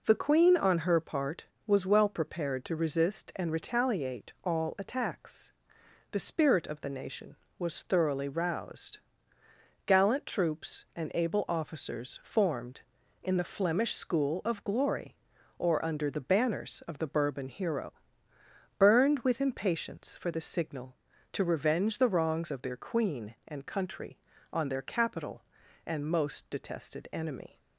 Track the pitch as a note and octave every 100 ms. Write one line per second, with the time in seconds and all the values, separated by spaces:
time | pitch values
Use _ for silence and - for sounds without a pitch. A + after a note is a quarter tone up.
0 | - G#3+ - D#4 F4 F4+ F#3+ E3+ E3 E3+
1 | - D3 C#3 D#3+ - _ - G3+ F#3 G#3
2 | G#3 G3 D3+ - C#3+ C3 - D#3+ D#3+ E3
3 | E3+ - - - E3+ D#3+ - A#3+ C4 G3
4 | C3 B2 - _ F#3 E3 D#3+ - F#3+ B3+
5 | G#3+ - - - - _ _ - - _
6 | _ G3+ - - D4+ F#3+ - D#3 C#3+ C3+
7 | C#3 - - - _ _ F3 - - F3+
8 | D#3 C#3 C#3 D3 F3 C3 F#2+ - - -
9 | _ _ _ _ _ _ _ _ - F#3+
10 | G3 B3+ - - E3+ D#3 - - - -
11 | D#3+ - E3 G3+ - E3 D#3 D#3 - A#2+
12 | B2 - - - F#3+ B2+ A#2+ - _ _
13 | _ _ - F#3 F3 - F3+ E3 A3+ -
14 | - E3 C#3+ F3 - G#3+ - A3 C4+ C#3
15 | - _ _ _ _ _ E3+ D#3+ E3 D3+
16 | D3 C#3+ B2+ G3 B3+ C3 - - - C#3+
17 | D3+ D3+ D3 C#3+ C3+ - F3+ C#3+ - _
18 | _ _ _ _ - - _ _ G3+ A3+
19 | C#4 C#4+ B3+ B3 C4+ - G3+ E3 - -
20 | - - F3+ D#3+ - - D#3+ C#3 C3 _
21 | _ _ _ - F3 D#3+ D3+ E3 G#3 -
22 | B3 F#3 D#3+ D#3+ E3 C3+ B2+ B2 - A#3
23 | G#3+ C#3 G#2+ - - C#3+ - G3+ F#3 -
24 | - - _ _ _ - C#3+ C3+ - -
25 | A#3 E3+ C#3 - _ _ - _ - D#3
26 | D3 E3 D3 - _ C#3 - - - -
27 | - E3 D#3+ C3 - _ _